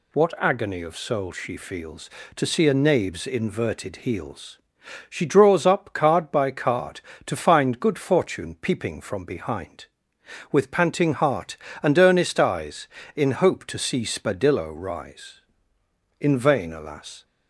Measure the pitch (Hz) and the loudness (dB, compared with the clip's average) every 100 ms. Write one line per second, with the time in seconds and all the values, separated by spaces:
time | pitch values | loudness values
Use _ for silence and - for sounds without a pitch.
0 | _ 139 170 - 185 123 107 90 85 - | _ -2 0 0 -2 0 -4 -6 -10 -12
1 | - 113 92 - - 87 - 92 80 80 | -6 -4 -6 -10 -12 -12 -10 -10 -10 -14
2 | - - - - 139 - 151 135 147 139 | -20 -20 -20 -6 -2 2 4 4 4 2
3 | 95 85 - 120 110 98 117 92 92 82 | 0 -6 -6 -4 -4 -2 -4 -4 -10 -8
4 | 131 104 71 71 - - _ _ - - | -6 -6 -6 -16 -20 -20 _ _ -20 -20
5 | - - 151 190 208 185 185 196 - - | -16 -6 4 6 8 6 4 2 0 2
6 | 151 170 156 151 139 131 - 120 73 - | 4 4 2 0 0 0 -2 -2 -6 -16
7 | - - - 143 - 160 131 117 220 185 | -20 -18 -10 -2 4 4 4 0 -2 -2
8 | - 175 - - 82 82 - 180 98 78 | 0 0 2 -8 -12 -8 -4 -4 -4 -8
9 | - 101 90 90 - 107 80 - - _ | -10 -10 -8 -10 -6 -8 -8 -18 -20 _
10 | _ _ - - - 147 - - 170 - | _ _ -20 -20 0 0 0 0 0 2
11 | 165 135 151 104 - - - - 156 147 | 0 2 0 0 -8 -18 -18 -2 2 6
12 | 185 180 160 - 135 87 76 - - - | 6 6 2 2 2 0 -8 -14 -20 -20
13 | - - 139 123 185 120 - 107 - 131 | -12 0 0 4 2 2 -8 -8 -4 -4
14 | 113 - 113 92 139 123 78 78 92 85 | -4 -4 -4 0 2 2 -4 -8 -8 -8
15 | 69 - - - _ _ _ _ _ _ | -12 -18 -20 -20 _ _ _ _ _ _
16 | _ _ 147 135 131 131 82 80 76 76 | _ _ 0 2 2 2 -2 -10 -12 -14
17 | - - _ _ | -16 -20 _ _